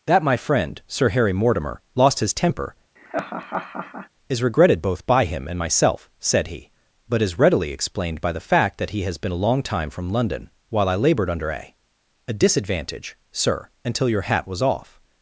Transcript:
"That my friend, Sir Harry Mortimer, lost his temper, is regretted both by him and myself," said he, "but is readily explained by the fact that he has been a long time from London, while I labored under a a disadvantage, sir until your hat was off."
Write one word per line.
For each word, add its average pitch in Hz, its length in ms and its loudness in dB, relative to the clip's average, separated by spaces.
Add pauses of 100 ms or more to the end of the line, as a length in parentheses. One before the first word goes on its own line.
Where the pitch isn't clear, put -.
"That 165 160 4
my 139 120 2
friend, 113 520 -2
Sir - 220 0
Harry 104 240 2
Mortimer, 95 500 0 (100)
lost 127 280 4
his 107 120 -2
temper, 147 400 -2 (1600)
is 123 140 -2
regretted 127 380 6
both 92 260 -2
by 123 200 4
him 73 200 -6
and 87 140 -6
myself," 87 500 0 (100)
said - 300 -2
he, - 220 -14 (360)
"but 117 140 0
is 90 180 0
readily 123 320 4
explained 82 520 -6
by 87 100 0
the 82 80 -6
fact 131 380 0
that 104 180 -6
he 101 60 -2
has 87 160 -4
been 95 140 -4
a 87 100 -2
long 123 200 2
time 80 280 -4
from 90 180 -8
London, 92 400 -2 (220)
while 101 180 0
I 90 60 2
labored 107 340 2
under 80 220 -2
a 62 240 -10 (540)
a 127 40 -6
disadvantage, 101 840 -2 (120)
sir - 380 -2 (160)
until 120 240 -2
your 107 140 0
hat 98 260 -2
was 92 140 -6
off." - 400 -4 (200)